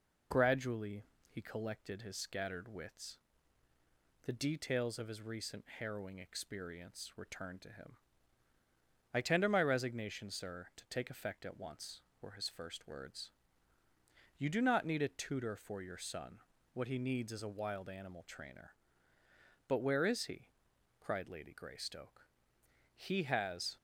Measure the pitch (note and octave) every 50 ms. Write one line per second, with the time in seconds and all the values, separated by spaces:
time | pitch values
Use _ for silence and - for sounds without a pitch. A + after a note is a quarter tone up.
0 | _ _ _ _ _ _ - C3 B2 B2+ C3+ C3+ B2+ B2+ A#2 A2 G#2+ G#2 G2+ G#2
1 | - _ _ _ _ - - A#2 - - - A2+ A2 A2 G#2+ - _ - G2+ G2
2 | A2+ G2+ F#2+ - - - - G2 G2 F#2+ F#2 F2 - A#2 A2 F2+ E2+ - _ -
3 | - - - _ _ _ _ _ _ _ _ _ _ _ _ _ _ _ _ _
4 | _ _ _ _ - - B2 A#2 C#3 C#3+ D#3+ D3 - - C3+ B2 A#2+ A#2+ A2 -
5 | A2+ A2 A2 G#2 G#2+ A2 A2+ A2 G#2 - - G#2 - - - - A#2 A2 G#2+ G#2
6 | G2 F#2+ F#2+ F#2 F2+ - - - - _ G#2+ G2 F2+ E2+ E2+ E2+ F2 E2+ - -
7 | - - - - F2+ - - - G2 F#2 F2+ F#2 - - - - - - - _
8 | _ _ _ _ _ _ _ _ _ _ _ _ _ _ _ _ _ _ _ _
9 | _ _ - B2 B2 - E3 F3 G3 G#3 G#3 F#3+ E3 C#3+ C3 B2 B2 B2 A#2 A#2
10 | G#2+ G#2 - - A2 G2 - - - F2+ F2 F2 F2+ - _ - - _ - B2+
11 | B2 - - - - G#2+ F#2+ _ - F#2+ F2+ - G2 D#2+ D2+ - - - - -
12 | _ _ _ _ - G2 G2+ G2+ F#2+ - - - E2+ E2+ - - - - D#2 C#2
13 | C2+ D2 - - - - _ _ _ _ _ _ _ _ _ _ _ _ _ _
14 | _ _ _ - - - _ _ C#3 D3+ D#3 A3+ B3 C4 A#3+ G#3+ - D#3+ D#3+ D3+
15 | D3 C3+ - - - - C#3 C3 A#2+ A2+ G#2 - - - G#2 G2 F#2 F2+ F2+ -
16 | - - - F2+ C#2+ B1 - A2 - _ _ _ _ _ _ B2+ B2 A#2 C3 B2
17 | B2 C3 C3 B2 A#2 A2 A2+ G#2 A2 G#2+ G2+ G2 G#2+ G#2 G2+ F#2+ F#2+ F#2+ F#2+ F#2+
18 | F#2+ F#2 F2+ E2+ - - - - D2+ C#2 B1+ - - - - _ _ _ _ _
19 | _ _ _ _ _ _ - - - - - _ _ - C#3 A2+ B2 C#3 C#3 C#3
20 | D#3+ G3+ A#3+ - - - F#2+ - - _ _ _ _ _ _ _ _ _ _ _
21 | - - G#2+ F#2+ F2 - F2+ D#2+ C#2 - - - F2 C#2+ C2+ - - - - D#2
22 | C2+ - _ - - _ _ _ _ _ _ _ _ _ _ _ _ _ _ -
23 | - - F#3 G3 D#3+ C3 C#3 A2+ G2+ F#2+ F2 F2 - - - -